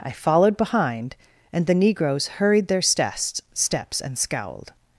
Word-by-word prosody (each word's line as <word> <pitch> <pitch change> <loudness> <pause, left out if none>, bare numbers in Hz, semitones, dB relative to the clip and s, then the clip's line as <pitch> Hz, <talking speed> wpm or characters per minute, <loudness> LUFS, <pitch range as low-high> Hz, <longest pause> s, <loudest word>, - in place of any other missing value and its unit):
I 135 - -8
followed 175 - +3
behind, 135 - -2 0.4
and 170 0 -2
the 180 - +3
negroes 170 -8 +1
hurried 205 0 +3
their 190 -1 0
steps - - +1
steps - - -1
and 130 -3 -9
scowled. - - -5
175 Hz, 145 wpm, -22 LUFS, 140-205 Hz, 0.4 s, followed